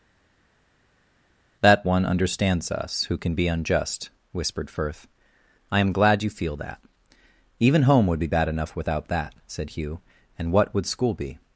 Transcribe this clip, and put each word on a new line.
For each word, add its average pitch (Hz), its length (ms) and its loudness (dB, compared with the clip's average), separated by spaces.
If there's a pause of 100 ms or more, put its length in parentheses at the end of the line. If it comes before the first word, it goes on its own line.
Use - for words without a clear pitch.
(1600)
"That 101 240 6
One 92 200 2
understands 92 680 0
us - 340 -6
who - 120 -2
can 85 180 -4
be 87 120 0
unjust!" 82 640 -2 (220)
whispered 80 380 -6
Firth. 78 360 -6 (640)
"I 101 80 0
am 98 140 2
glad 104 300 4
you 107 60 -2
feel 78 280 -6
that." - 220 -12 (800)
"Even 139 240 4
home 123 240 6
would 85 120 0
be 80 80 -2
bad 82 220 0
enough 78 280 -6
without 78 320 -4
that," 80 260 -6 (120)
said - 240 -10
Hugh. 78 300 -8 (360)
"And 85 160 -4
what 101 220 2
would 98 100 0
school 120 300 -2
be?" 69 240 -10 (160)